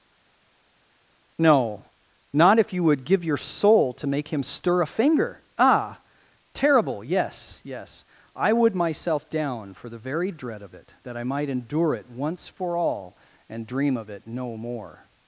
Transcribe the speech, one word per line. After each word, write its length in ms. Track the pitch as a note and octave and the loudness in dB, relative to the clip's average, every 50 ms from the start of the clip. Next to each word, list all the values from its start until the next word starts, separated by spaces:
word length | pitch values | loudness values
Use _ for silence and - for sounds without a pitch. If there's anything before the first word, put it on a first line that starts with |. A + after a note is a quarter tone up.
| _ _ _ _ _ _ _ _ _ _ _ _ _ _ _ _ _ _ _ _ _ _ _ _ _ _ _ - | _ _ _ _ _ _ _ _ _ _ _ _ _ _ _ _ _ _ _ _ _ _ _ _ _ _ _ 4
No; 480 | E3 D#3+ D3+ C3+ B2 A2 G#2 G2 - _ _ _ _ _ _ _ _ _ | 6 6 6 6 4 0 -6 -8 -14 _ _ _ _ _ _ _ _ _
not 280 | - D3 E3 F#3 A3 A#3 | 4 6 6 8 8 6
if 120 | G#3 - | 4 2
you 120 | F#3 F3+ F3 | 0 2 4
would 200 | D#3+ D3 C3+ B2+ | 4 2 2 2
give 200 | C3+ F#3 F3+ E3+ | 0 0 0 2
your 120 | D#3+ D3 | -2 -2
soul 560 | C3 - - - - - G3+ A3+ G3+ D3+ B2+ B2 | -2 -4 -6 -4 2 4 6 6 6 4 0 -2
to 120 | - - | -4 -4
make 220 | C#3+ C#3+ C#3+ D3 - | -2 -2 -2 -4 -2
him 160 | D#3+ C#3+ C3+ | -4 -4 -2
stir 380 | - - - - F3+ F3 F3+ | -4 -6 -2 0 0 2 2
a 40 | D#3+ | 0
finger! 560 | - - - A#3 D4+ E4 C4+ D#3+ G#2 F2+ - _ _ _ - | 0 0 2 2 4 4 4 2 -2 -4 -14 _ _ _ 2
Ah, 420 | B3 C4+ A3 D3+ A2+ G#2 G#2 - _ _ _ _ _ _ _ _ _ _ | 4 4 4 2 0 -4 -10 -16 _ _ _ _ _ _ _ _ _ _
terrible! 500 | _ - C4 D4+ C#4+ B3 F#3 C#3+ A#2 G2+ | _ 0 2 4 4 4 2 0 -6 -6
Yes, 580 | G#2+ C3 F3 G3 C#3 G2+ - - - - - - _ | -6 -2 0 0 0 -2 -6 -10 -10 -12 -12 -14 _
yes; 400 | C#3 C3 A#2 G2 - - - - _ _ _ _ _ _ | -12 -12 -12 -12 -14 -16 -16 -18 _ _ _ _ _ _
I 160 | C3+ C#3 F#3+ | 0 0 2
would 240 | A3+ A#3 A#3 A3+ F#3 | 4 4 4 2 2
myself 520 | F3+ E3+ E3 D3+ - - - D#3 D3 - _ | 2 0 0 -2 -2 -2 -2 -2 -2 -4 _
down 440 | - D#3 D3+ C#3+ B2+ A2+ G#2 G2 F#2+ | -4 -2 -2 -2 -4 -6 -8 -12 -14
for 160 | - - A#2 | -14 -14 -14
the 80 | A2+ A2+ | -12 -10
very 320 | G#2+ C3 C3+ E3 F3+ G3+ | -8 -6 -4 -4 -4 -4
dread 320 | F3 C#3+ C3 A#2+ A2 G#2 | -6 -8 -10 -10 -10 -10
of 120 | G2+ F2+ F2+ | -14 -16 -18
it, 200 | F2 - - - _ | -20 -20 -20 -20 _
that 140 | _ B2+ A#2+ | _ -10 -8
I 80 | A#2+ A#2+ | -6 -4
might 260 | B2+ C3+ C#3+ D3 C#3 | -4 -2 -2 -2 -2
endure 420 | C3+ B2+ A#2+ A2+ C#3+ D#3 F3 D#3+ B2+ | -4 -4 -4 -2 -2 0 2 2 0
it 120 | G#2+ F#2+ - | -2 -6 -12
once 380 | A#2+ A#2+ C#3 D3+ F3+ - - | -8 -6 -4 -4 -4 -6 -10
for 300 | - _ _ F#3 F3 E3+ | -16 _ _ -4 -2 -2
all, 420 | E3+ E3+ D3+ B2 G#2 F#2+ F2+ _ _ _ _ _ _ _ - | 0 0 0 -2 -4 -8 -14 _ _ _ _ _ _ _ -12
and 180 | A2+ A#2 A2+ | -10 -10 -8
dream 300 | G#2+ A#2+ C3+ C#3+ C#3+ C3 | -4 -2 0 0 0 0
of 140 | A#2 G#2+ G#2 | -2 -4 -8
it 180 | G#2 G2+ _ A2+ | -14 -14 _ -10
no 280 | A#2 B2+ B2+ B2 A2+ | -8 -8 -8 -8 -8
more!" 520 | A2 A2+ A#2+ B2 A2+ G2 E2 D#2 - - _ _ _ _ | -8 -8 -8 -8 -8 -10 -12 -16 -20 -20 _ _ _ _